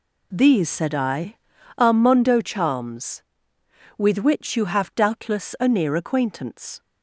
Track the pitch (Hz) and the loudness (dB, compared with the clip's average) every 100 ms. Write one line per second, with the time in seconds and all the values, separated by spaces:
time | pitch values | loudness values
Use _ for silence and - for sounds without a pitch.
0 | _ _ _ 180 277 247 165 - 156 143 | _ _ _ 2 4 4 0 -2 -4 -2
1 | 131 139 190 - _ _ - - 233 226 | -2 -2 -6 -12 _ _ -20 2 4 6
2 | 240 254 247 240 202 202 165 127 120 117 | 4 4 4 0 -2 -2 -2 -2 -6 -12
3 | - - _ _ _ _ _ _ - - | -14 -16 _ _ _ _ _ _ -20 -2
4 | 202 196 240 - - 240 190 202 190 - | 0 2 0 -2 -4 -4 -2 -2 -4 0
5 | 208 226 - 208 - - 254 226 156 156 | 0 -2 -6 -6 -6 -4 0 0 0 -2
6 | 170 262 240 - 127 - - - _ _ | -2 -2 -2 -6 -12 -12 -18 -20 _ _